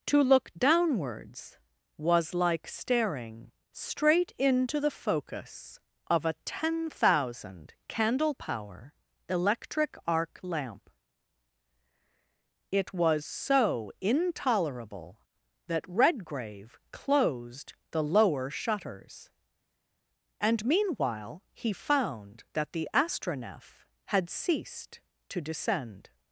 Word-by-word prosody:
To 290 Hz, 0 st, +6 dB
look 260 Hz, -1 st, +5 dB
downwards 265 Hz, -, +1 dB, 0.4 s
was 170 Hz, +1 st, +2 dB
like 175 Hz, -2 st, +1 dB
staring 135 Hz, -, -2 dB, 0.2 s
straight 315 Hz, +4 st, +2 dB
into 260 Hz, +2 st, +2 dB
the 295 Hz, 0 st, +1 dB
focus -, -, -5 dB, 0.3 s
of 165 Hz, -2 st, +2 dB
a 160 Hz, -, +1 dB
ten 325 Hz, 0 st, -2 dB
thousand 120 Hz, -, 0 dB
candle 260 Hz, +8 st, +1 dB
power 110 Hz, -, -8 dB, 0.3 s
electric 210 Hz, +11 st, 0 dB
arc 165 Hz, -1 st, -1 dB
lamp. 135 Hz, -, -6 dB, 1.8 s
It 195 Hz, -1 st, 0 dB
was 165 Hz, -4 st, +2 dB
so 215 Hz, -, +1 dB
intolerable 165 Hz, -, -1 dB, 0.5 s
that 165 Hz, -1 st, -1 dB
Redgrave 150 Hz, -, 0 dB
closed 135 Hz, -, -1 dB, 0.2 s
the 160 Hz, -, 0 dB
lower 150 Hz, -5 st, +3 dB
shutters, 185 Hz, -, -5 dB, 1.1 s
and 220 Hz, +1 st, +1 dB
meanwhile 210 Hz, -, 0 dB
he 225 Hz, -3 st, -3 dB
found 120 Hz, -, -2 dB
that 155 Hz, -1 st, -2 dB
the 160 Hz, -2 st, -4 dB
Astronef 185 Hz, -, -2 dB, 0.2 s
had 180 Hz, -3 st, +1 dB
ceased 340 Hz, -, -3 dB, 0.3 s
to 180 Hz, -, -4 dB
descend. 150 Hz, -, -4 dB
175 Hz, 90 wpm, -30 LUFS, -, 1.8 s, To